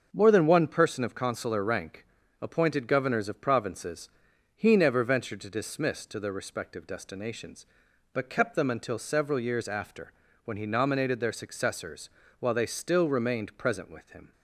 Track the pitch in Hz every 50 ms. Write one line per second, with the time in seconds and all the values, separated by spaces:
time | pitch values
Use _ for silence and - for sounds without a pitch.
0 | _ _ - 175 208 220 208 190 156 151 175 175 160 - - - 165 147 - -
1 | 123 104 - - 127 123 117 - - 120 110 104 98 107 117 104 82 80 - -
2 | _ _ _ _ _ _ _ _ - - - - 165 160 135 143 120 104 143 143
3 | 131 135 120 110 101 104 104 _ - 135 139 123 101 98 82 - - 87 82 -
4 | - _ _ _ _ _ _ _ _ _ _ _ - 220 226 202 165 143 117 127
5 | 120 113 135 123 104 - 110 98 - 101 90 110 - - - - 156 135 98 -
6 | - _ - 110 98 104 95 98 - - _ 110 92 _ - 92 82 - 95 87
7 | - - 98 95 104 117 110 - - - - - - _ _ _ _ _ _ _
8 | _ _ _ 131 131 - - - - - - 170 147 131 120 113 - - 120 107
9 | - - - 151 147 139 147 127 117 120 120 120 107 101 101 104 95 - _ -
10 | - - _ _ _ _ _ _ _ - 110 104 107 104 107 117 131 143 139 135
11 | 131 127 127 110 123 113 104 - 110 - - - - 117 - - - 82 73 -
12 | - - _ _ _ _ _ _ - 123 113 120 113 - - - - - 170 180
13 | 175 151 139 123 117 123 123 113 104 - _ - - 127 104 92 87 - 82 78
14 | _ _ - 90 78 76 _ _